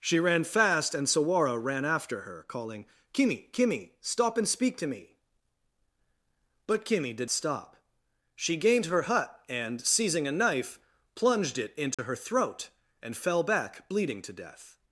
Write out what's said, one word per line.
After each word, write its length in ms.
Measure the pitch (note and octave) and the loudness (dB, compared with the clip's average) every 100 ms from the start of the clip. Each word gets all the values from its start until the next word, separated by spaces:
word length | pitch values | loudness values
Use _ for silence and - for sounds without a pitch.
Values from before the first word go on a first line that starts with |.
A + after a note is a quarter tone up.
She 160 | - E3+ | 0 2
ran 240 | F3 E3+ | 4 2
fast, 520 | D#3+ A3 G#3 E3 D3 | 2 4 4 4 0
and 120 | D3+ C#3 | -2 2
Sawara 500 | D#3+ D3+ F3+ C#3+ A#2 | 2 4 4 2 2
ran 260 | B2 C3+ | -2 -2
after 360 | D3 D#3+ - A2 | 0 0 -2 -8
her, 220 | G2 E2+ - | -8 -14 -10
calling,' 400 | B2 A2+ G#2+ - _ _ | -8 -8 -10 -14 _ _
Kimi, 360 | - C4 C3+ - | 2 2 2 -6
Kimi, 400 | - B3 C3+ F2+ _ | 2 2 2 -6 _
stop 340 | - - A#3 | -6 0 2
and 120 | A#3 G#3 | 2 0
speak 280 | - B3+ - | 0 0 0
to 100 | D#3 | -6
me'; 280 | G#2+ - _ _ _ _ _ _ _ _ _ _ _ _ _ _ _ | -6 -12 _ _ _ _ _ _ _ _ _ _ _ _ _ _ _
but 200 | - G#3+ | -2 -2
Kimi 280 | G#3+ G#3 C3 | 2 0 0
did 160 | A2+ B2 | -4 -4
stop. 460 | - D#3 B2 E2+ _ _ _ _ _ _ | -2 -2 -4 -6 _ _ _ _ _ _
She 220 | - - E3 | -8 -4 2
gained 300 | G#3 A#3+ E3 | 4 4 2
her 180 | F3 | 0
hut, 400 | D3+ A#3 C3+ - - | 2 0 -2 -10 -8
and, 320 | B2 A2+ A#2+ | -6 -4 -4
seizing 460 | - - A3 D#3+ C#3+ | 0 2 2 0 0
a 60 | |
knife, 480 | D#3 A3+ F#3+ - - _ _ _ | 0 0 0 -4 -12 _ _ _
plunged 460 | - A#3+ A3+ D#3+ B2 | 0 2 2 0 -2
it 140 | G#2+ - | -6 -4
into 260 | C#3 - | -4 -4
her 120 | A2 A#2+ | -6 -6
throat, 540 | - B3 E3 - - _ _ _ | -2 0 0 -4 -16 _ _ _
and 120 | A#2 A2+ | -12 -4
fell 280 | F#3 F3 | 0 2
back 440 | E3 G#3 G#2+ - _ | 2 0 -2 -12 _
bleeding 360 | G3+ F3 G2+ | -2 -2 -4
to 100 | F2+ | -10
death. 460 | F#2+ E2 - - _ _ | -14 -16 -16 -20 _ _